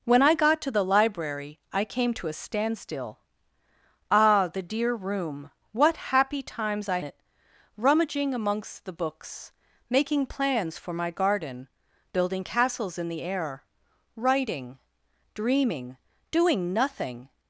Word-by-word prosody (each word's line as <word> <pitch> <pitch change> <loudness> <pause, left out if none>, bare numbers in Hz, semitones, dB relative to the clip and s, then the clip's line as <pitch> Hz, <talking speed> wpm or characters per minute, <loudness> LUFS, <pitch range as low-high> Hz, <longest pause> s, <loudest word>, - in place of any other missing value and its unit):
When 245 +2 +6
I 295 +3 +8
got 310 0 +4
to 275 - -3
the 210 -4 +2
library 165 -8 +1
I 195 +2 0
came 245 +1 -1
to 175 - -5
a 155 - -4
standstill, 220 +6 -5 0.9
ah, 210 -2 +6
the 190 +2 -6
dear 230 +6 -1
room, 175 -9 -5 0.2
what 300 +8 +5
happy 270 +1 +1
times 210 -5 -4
I 180 -1 +1
it 145 - -10 0.6
rummaging 285 +2 +3
amongst 210 -3 -3
the 185 - -8
books, 160 -2 -7 0.4
making 280 +2 +2
plans 245 - -1
for 175 - -8
my 170 0 -2
garden, 165 -9 -1 0.5
building 185 +1 0
castles 235 -6 0
in 170 - -3
the 165 -1 -6
air, 165 -7 -4 0.5
writing, 220 - 0 0.6
dreaming, 210 - 0 0.3
doing 320 - +2
nothing! 200 - -2
210 Hz, 130 wpm, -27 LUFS, 170-255 Hz, 0.9 s, I